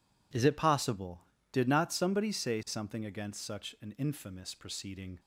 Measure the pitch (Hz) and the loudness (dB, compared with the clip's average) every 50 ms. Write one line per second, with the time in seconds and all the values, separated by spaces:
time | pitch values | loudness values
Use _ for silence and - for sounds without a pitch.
0 | _ _ _ _ _ _ - 120 113 147 139 - - 160 147 135 - - 113 92 | _ _ _ _ _ _ 0 6 6 6 6 6 6 6 6 6 2 -2 -2 -2
1 | 98 90 87 87 _ _ _ _ _ _ - 131 123 123 139 151 170 170 - - | -4 -8 -10 -12 _ _ _ _ _ _ 2 2 4 6 6 4 4 2 0 0
2 | 180 180 196 208 208 220 190 - - 127 113 110 107 - - 113 107 101 - 113 | 2 2 2 2 0 0 -2 -2 0 0 0 0 -2 -4 -6 -6 -6 -4 -4 -6
3 | 107 107 92 107 104 101 98 - - - 107 101 - - - _ - 104 - - | -6 -6 -6 -6 -6 -6 -6 -8 -8 -8 -8 -8 -8 -12 -12 _ -12 -12 -6 -2
4 | 135 151 139 - - 101 95 92 92 - - _ - 95 - - - 98 98 92 | -2 -2 -2 -4 -8 -10 -10 -8 -10 -10 -12 _ -10 -8 -8 -8 -6 -8 -8 -8
5 | 95 92 90 87 _ | -8 -10 -10 -12 _